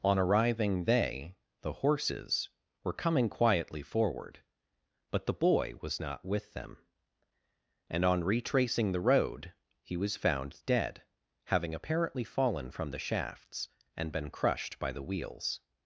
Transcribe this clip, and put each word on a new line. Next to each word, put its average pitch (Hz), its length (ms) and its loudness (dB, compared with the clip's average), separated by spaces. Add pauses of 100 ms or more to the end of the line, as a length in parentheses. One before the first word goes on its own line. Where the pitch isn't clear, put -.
On 98 140 4
arriving 104 680 2
they, 85 500 0 (260)
the 76 120 -4
horses - 760 -2 (340)
were 87 100 -2
coming 147 360 0
quietly 90 520 2
forward, 85 580 -4 (720)
but - 140 -2
the - 80 0
boy 87 480 2
was - 180 -6
not 73 260 -4
with 101 280 -2
them; 57 240 -8 (1120)
and 87 140 0
on 90 200 4
retracing 117 680 2
the 90 100 0
road, 87 520 2 (300)
he 90 120 -6
was 98 220 -2
found 69 480 0
dead, 95 380 -2 (420)
having 85 300 0
apparently 156 480 -2
fallen 92 480 0
from 76 200 -4
the 67 80 -6
shafts, - 680 -6 (280)
and 80 160 -4
been 73 180 -4
crushed - 500 -2
by 67 120 -2
the 67 120 -6
wheels. 78 560 -6 (260)